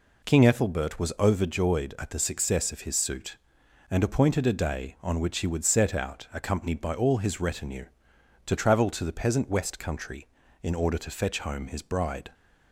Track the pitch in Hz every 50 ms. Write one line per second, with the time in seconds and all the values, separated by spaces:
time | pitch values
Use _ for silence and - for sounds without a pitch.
0 | _ _ _ _ _ - 147 143 123 117 120 - 127 101 80 82 76 78 - -
1 | 87 80 - - 101 104 107 92 98 85 - - 90 90 87 76 69 67 - -
2 | - - - 76 - - 85 - - - 98 85 - - - - - - - -
3 | - - 67 65 - - - _ _ _ _ _ _ _ _ _ _ _ 92 92
4 | 110 - - - 139 151 143 151 123 127 104 85 87 76 69 65 65 67 - _
5 | - 87 85 82 80 87 - - - 90 82 80 - - - 113 107 90 - 78
6 | 65 67 67 - - - - - - - 98 87 - 87 82 73 - 82 82 82
7 | 117 135 135 110 98 104 87 - 87 85 80 - 76 69 67 65 64 - _ _
8 | _ _ _ _ _ _ _ _ _ - 101 - - 110 110 110 120 101 - -
9 | 92 80 - - - 117 117 135 120 - 95 95 87 - - - - - 78 69
10 | - - 65 71 - _ _ _ _ _ _ _ - 85 85 85 85 85 80 -
11 | - 80 - - 101 95 - - - 76 71 69 69 65 76 73 - _ 92 90
12 | 87 73 67 67 - - - _ _ _ _ _ _ _